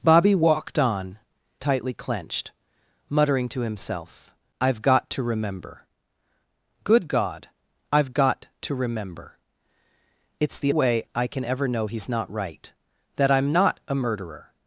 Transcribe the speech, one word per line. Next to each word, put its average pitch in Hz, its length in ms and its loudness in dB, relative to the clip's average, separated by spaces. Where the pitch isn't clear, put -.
Bobby 165 300 6
walked 160 460 2
on, 101 400 0
tightly 131 380 -2
clenched, - 560 -6
muttering 139 400 0
to 131 120 -6
himself: 104 720 -8
"I've 127 220 0
got 131 280 2
to 135 120 -4
remember. 110 640 -6
Good 196 240 4
God! 92 400 -2
I've 139 220 2
got - 360 0
to - 140 -6
remember. 117 640 -6
It's - 200 -2
the 139 160 0
way 127 460 2
I 123 120 0
can 127 180 -6
ever 131 220 -2
know 117 200 0
he's 107 220 -6
not 113 220 -2
right, 98 400 -8
that 139 140 2
I'm 139 200 2
not 180 380 2
a 139 60 -2
murderer." 98 580 -6